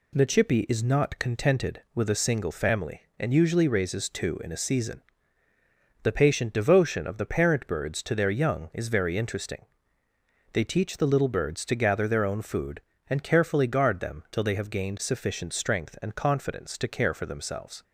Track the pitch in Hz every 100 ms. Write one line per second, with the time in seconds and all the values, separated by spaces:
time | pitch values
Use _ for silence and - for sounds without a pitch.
0 | _ 139 135 - 220 117 - 113 120 139
1 | - - 127 120 147 135 85 - _ -
2 | 107 104 - 113 87 - 98 107 80 -
3 | _ _ 113 143 170 175 165 107 92 101
4 | - - 90 - - 80 - 131 113 -
5 | _ _ _ _ _ _ _ _ _ _
6 | 110 - 147 - 117 107 110 190 160 95
7 | 80 98 104 - 170 151 - 80 73 80
8 | - 110 101 107 156 80 80 - 113 110
9 | 90 92 117 98 - - - _ _ _
10 | _ _ _ _ _ 113 113 170 190 -
11 | 147 139 135 98 73 92 - 120 110 101
12 | 107 113 101 104 - 90 69 76 _ _
13 | _ 135 - 165 160 151 127 131 135 87
14 | 71 - - - 107 98 104 104 95 101
15 | - 120 104 - 85 - - 101 73 -
16 | 107 - 143 139 - - - - 120 -
17 | 107 78 78 73 - - 50 - _